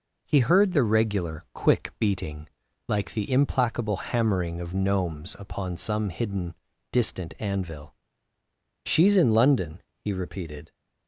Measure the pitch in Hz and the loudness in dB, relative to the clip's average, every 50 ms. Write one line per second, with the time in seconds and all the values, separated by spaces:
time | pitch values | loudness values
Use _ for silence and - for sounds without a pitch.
0 | _ _ _ _ _ _ - 143 117 117 170 196 208 196 175 147 120 104 110 110 | _ _ _ _ _ _ 2 2 4 4 4 4 4 2 2 0 2 4 2 2
1 | 113 110 101 98 87 85 78 76 - _ _ - - 151 120 - _ - _ _ | 2 2 0 -2 -2 -2 -6 -8 -10 _ _ 0 2 2 2 2 _ -16 _ _
2 | 110 104 98 - 92 78 73 76 76 - _ _ _ _ _ _ _ - 113 104 | 0 0 0 0 -4 -8 -8 -10 -12 -14 _ _ _ _ _ _ _ -2 -2 -2
3 | 101 - - 110 104 - 131 131 143 - - - 123 113 - - 113 107 101 - | -2 -2 -4 -4 -2 0 2 2 2 2 0 0 -2 0 -2 -4 -4 -4 -4 -4
4 | - - - 120 117 110 101 90 87 85 85 85 87 85 90 98 95 95 101 98 | -4 -4 -2 0 2 2 0 0 -2 -2 -4 -6 -6 -4 -2 0 0 2 2 2
5 | 92 85 80 73 78 - - - 98 _ - - 95 92 87 85 - - 107 107 | 0 -2 -4 -8 -8 -10 -10 -10 -10 _ -6 -4 -4 -4 -2 -2 -2 -2 0 0
6 | 107 98 - - 117 104 98 98 87 85 - _ _ _ _ _ _ _ - 123 | -2 -4 -2 -4 -4 -2 -2 -2 -4 -4 -6 _ _ _ _ _ _ _ 0 0
7 | 113 - - - 87 82 - - 110 101 98 98 92 82 78 73 71 - _ _ | 0 0 -2 -4 -8 -8 -8 -6 -4 -2 -2 -2 -2 -4 -6 -10 -12 -16 _ _
8 | _ _ _ _ _ _ _ _ _ _ _ _ _ _ _ _ _ - - - | _ _ _ _ _ _ _ _ _ _ _ _ _ _ _ _ _ 0 2 4
9 | 175 208 202 196 156 117 107 110 123 143 143 110 87 78 80 - _ _ _ _ | 4 6 6 6 4 6 6 6 6 6 4 2 0 -4 -8 -14 _ _ _ _
10 | _ 107 98 92 90 82 - 101 87 76 76 73 76 - _ _ _ _ _ _ | _ -2 -2 -2 -4 -4 -4 -8 -6 -6 -8 -12 -12 -16 _ _ _ _ _ _
11 | _ | _